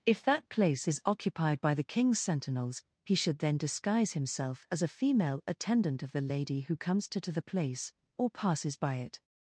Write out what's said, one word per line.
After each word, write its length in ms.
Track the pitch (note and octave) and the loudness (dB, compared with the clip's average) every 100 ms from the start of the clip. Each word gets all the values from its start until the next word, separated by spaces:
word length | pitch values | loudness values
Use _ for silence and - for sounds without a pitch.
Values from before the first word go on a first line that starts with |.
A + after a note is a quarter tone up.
If 220 | - G#3+ | 4 2
that 240 | - C#4 _ | 4 2 _
place 380 | - F#3 C3+ - | 2 4 4 0
is 120 | D3 | 0
occupied 560 | - G#3 G3 - D#3+ D3 | 0 0 -2 0 0 2
by 140 | D#3 | 2
the 80 | D3 | 0
King's 340 | C#3+ A#3 B3+ A3+ | 0 2 2 2
sentinels, 680 | - D3 - B2+ B2 B2 _ _ | 0 -2 -2 -4 -4 -8 _ _
he 80 | - | -2
should 240 | F#3+ F3+ D3 | 0 2 0
then 220 | D3+ D3 | 0 0
disguise 540 | D3+ - G3+ A3+ G#3+ | -2 -2 0 0 0
himself 520 | D#3 C3+ - C3 C3 _ | 0 -4 -2 -4 -6 _
as 100 | D#3 | -2
a 60 | E3+ | -2
female 560 | - C#4 B3+ D#3 C3+ | 0 2 4 2 0
attendant 560 | - - - A#3 F3+ C3 | -4 -6 0 2 2 -2
of 100 | C3+ | -2
the 100 | C#3+ | -2
lady 400 | C3+ C#3 C#3 C#3 | -2 -2 0 -2
who 140 | C3+ | -2
comes 320 | D#3+ F3 F#3+ - | -2 0 0 0
to 120 | G3+ | -6
to 140 | F3 | -4
the 80 | D#3+ | -6
place, 500 | - F#3+ C#3 B2+ - _ _ | -2 -2 -2 -4 -10 _ _
or 140 | - B3 | -4 -4
passes 480 | - G3+ D#3 D3+ - | 0 0 0 -2 -2
by 180 | D3 | -2
it. 240 | C3 B2 - _ _ | -2 -6 -12 _ _